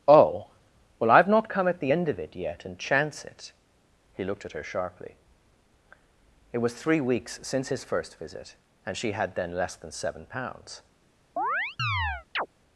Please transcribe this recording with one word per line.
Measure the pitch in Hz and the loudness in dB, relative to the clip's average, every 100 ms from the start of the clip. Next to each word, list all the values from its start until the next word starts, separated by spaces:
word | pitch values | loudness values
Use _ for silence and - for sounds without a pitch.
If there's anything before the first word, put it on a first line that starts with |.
| - | 10
"Oh, | 151 85 92 - _ _ _ _ _ | 10 10 2 -12 _ _ _ _ _
well, | 113 | 8
I've | 135 180 | 8 8
not | 220 220 | 2 2
come | 196 180 | 0 0
at | 175 | 0
the | 135 | 0
end | 160 165 | 2 0
of | 104 | -4
it | 78 | -8
yet | 92 82 - | -8 -8 -8
and | 95 90 | -12 -12
chance | - 139 151 - | 0 2 2 -6
it." | - - - _ _ _ _ _ _ | -18 -18 -20 _ _ _ _ _ _
He | - | -8
looked | 95 101 | -6 -6
at | 92 | -8
her | 78 | -12
sharply. | - 98 90 - - - _ _ _ _ _ _ _ - _ _ _ _ _ | -8 -6 -6 -10 -20 -20 _ _ _ _ _ _ _ -20 _ _ _ _ _
It | 120 | -2
was | 120 | -2
three | - 160 160 | -2 0 0
weeks | 127 120 - - | 2 -2 -2 -14
since | - 131 131 | -4 -4 -4
his | 127 | -8
first | - 95 - - | -4 -4 -4 -14
visit, | 78 - - - _ _ | -14 -14 -18 -20 _ _
and | - 92 | -10 -6
she | 117 | -6
had | 101 95 | -4 -4
then | 98 90 | -4 -6
less | 87 90 | -4 -6
than | - 80 | -8 -16
seven | - 82 73 | -8 -8 -8
pounds. | 82 117 120 - - - _ _ _ _ _ - 932 1077 - - 1077 1077 855 698 659 - - _ _ | -12 -10 -10 -12 -18 -20 _ _ _ _ _ -6 -4 -4 -6 -6 -4 -2 -4 -6 -10 -10 -10 _ _